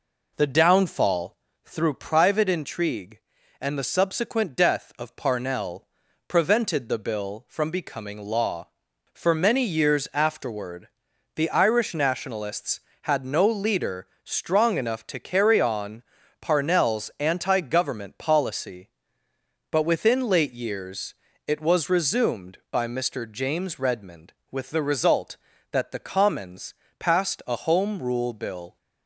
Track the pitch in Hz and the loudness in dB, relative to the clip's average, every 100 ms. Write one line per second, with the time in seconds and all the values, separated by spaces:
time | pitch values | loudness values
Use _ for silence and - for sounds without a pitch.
0 | _ _ _ - 147 135 165 190 190 - | _ _ _ -2 2 6 6 6 4 2
1 | 104 90 87 _ _ _ _ - 160 131 | 2 2 -4 _ _ _ _ -2 -2 -2
2 | - 160 180 196 190 170 143 - 170 113 | 0 4 4 4 0 0 -4 -4 -2 -4
3 | 92 110 _ _ _ _ 139 143 131 180 | -10 -20 _ _ _ _ -4 -4 -2 0
4 | 190 - 240 226 196 127 175 110 - - | 0 -2 -4 -2 -2 2 2 2 -6 -12
5 | 127 - 139 123 127 127 95 90 _ _ | -12 -4 -2 0 -2 -4 -4 -8 _ _
6 | _ _ _ 175 151 226 226 151 117 117 | _ _ _ 0 4 2 2 -2 -2 -4
7 | 110 107 98 107 _ - 156 180 - 117 | -2 -2 -4 -8 _ -4 -2 -2 -8 -10
8 | 104 104 101 110 110 85 - _ _ _ | -8 -10 -2 0 0 -2 -10 _ _ _
9 | _ - 175 160 185 254 233 156 151 147 | _ -2 0 2 2 2 0 2 2 2
10 | - 143 156 - 127 107 92 87 - _ | 0 0 0 -2 -8 -6 -8 -10 -14 _
11 | _ _ _ - 156 151 202 240 220 160 | _ _ _ -4 0 2 4 2 -2 0
12 | 139 127 139 113 104 - - - _ _ | 0 0 -6 -6 -6 -8 -8 -10 _ _
13 | - 143 131 147 208 214 214 196 113 92 | -2 -2 0 2 2 2 -2 -2 -2 -6
14 | - _ - - - 190 233 170 120 110 | -12 _ -8 -8 0 2 4 2 -2 -6
15 | - 127 - 185 208 220 123 107 101 110 | -8 -14 -2 2 4 4 2 0 -6 -12
16 | _ _ _ _ - 151 143 180 127 110 | _ _ _ _ 0 0 2 2 2 0
17 | - - 151 175 190 190 139 160 156 110 | -6 -4 -2 -2 0 0 2 0 0 -6
18 | 101 _ - 156 123 - 107 90 98 _ | -8 _ 2 2 2 -6 -10 -14 -18 _
19 | _ _ _ _ _ _ _ 160 156 165 | _ _ _ _ _ _ _ 0 2 4
20 | 214 254 247 180 143 120 117 101 92 98 | 4 2 2 2 2 -4 -4 -4 -6 -10
21 | - _ _ _ - 147 156 175 - 180 | -12 _ _ _ -4 -2 2 2 2 0
22 | 143 226 220 110 90 - _ 131 120 123 | 2 2 0 0 -10 -18 _ -2 -2 -4
23 | 127 127 113 107 131 160 185 - 131 117 | -4 -6 -8 -4 -4 -2 -6 -2 0 0
24 | 95 85 80 _ _ 131 - 156 143 135 | -6 -18 -20 _ _ -8 -2 -2 0 2
25 | 170 131 90 - _ _ _ 139 - 123 | 4 2 -2 -18 _ _ _ -4 -2 -10
26 | - 190 202 139 90 90 - _ _ _ | -4 2 2 0 -8 -14 -16 _ _ _
27 | - 170 196 - - 120 - 175 208 202 | 0 0 0 -8 -6 -4 0 0 0 -4
28 | 127 123 123 110 107 92 87 _ _ _ | -2 -2 -2 -4 -8 -8 -12 _ _ _